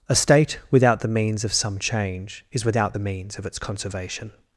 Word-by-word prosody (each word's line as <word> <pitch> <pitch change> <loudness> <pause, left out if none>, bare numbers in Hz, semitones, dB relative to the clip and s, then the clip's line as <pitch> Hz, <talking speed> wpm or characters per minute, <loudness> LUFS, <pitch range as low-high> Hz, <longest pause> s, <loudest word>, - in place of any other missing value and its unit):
A - - +3
state 150 0 +5
without 125 -4 +6
the 125 - -2
means 110 -1 -1
of 110 -4 -4
some 105 -2 +1
change 100 -2 -4
is 125 -3 -3
without 115 -3 +1
the 105 - -6
means 100 0 -7
of 100 - -11
its - - -7
conservation. 100 +1 -8
105 Hz, 195 wpm, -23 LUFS, 100-115 Hz, -, without